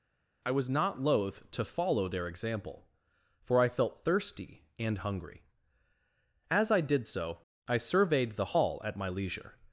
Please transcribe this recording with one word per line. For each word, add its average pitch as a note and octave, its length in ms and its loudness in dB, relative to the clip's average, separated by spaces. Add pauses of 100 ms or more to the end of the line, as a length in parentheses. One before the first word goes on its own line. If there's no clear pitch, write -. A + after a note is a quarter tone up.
(460)
I B2+ 60 0
was C3+ 180 2
not D3 320 0
loath A2+ 500 0
to A2+ 120 -4
follow C#3+ 440 0
their F2 200 -4
example, A2 600 -8 (540)
for B2 180 4
I B2 100 6
felt - 340 0
thirsty - 600 -4 (120)
and A2 220 -2
hungry. G2 440 -6 (1040)
As G#3+ 200 2
I G3+ 120 4
did C#3 260 0
so E2+ 340 -4 (280)
I A#2+ 100 2
surveyed D3 560 2
the G2 200 -2
hall G#2 340 2
at G#2 120 -6
my G2 120 -4
leisure. F#2 500 -6 (140)